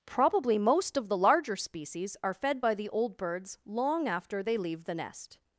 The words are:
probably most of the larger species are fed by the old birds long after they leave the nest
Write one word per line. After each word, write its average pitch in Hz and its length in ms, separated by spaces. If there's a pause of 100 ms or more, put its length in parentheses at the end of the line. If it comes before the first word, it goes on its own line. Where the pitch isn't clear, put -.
probably 269 520
most 254 400
of 220 120
the 196 80
larger 233 380
species 170 680
are 190 100
fed 277 280
by 226 140
the 208 160
old 220 280
birds 185 480
long 269 420
after 196 360
they 226 140
leave 165 280
the 180 80
nest - 460 (180)